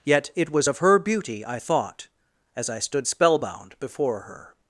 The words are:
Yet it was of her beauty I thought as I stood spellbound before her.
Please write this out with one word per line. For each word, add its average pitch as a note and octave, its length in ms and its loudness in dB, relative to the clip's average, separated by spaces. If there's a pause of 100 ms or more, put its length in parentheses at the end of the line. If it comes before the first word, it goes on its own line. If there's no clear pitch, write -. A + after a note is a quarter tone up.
Yet C#3+ 320 2
it E3 140 0
was D3+ 180 2
of C#3+ 140 0
her G3 200 6
beauty E3+ 460 -4
I B2 140 -8
thought A#2+ 500 -2 (480)
as A#2+ 140 -4
I A2 100 -6
stood C#3 280 -2
spellbound D3+ 720 0
before B2 420 -4
her. - 340 -18 (140)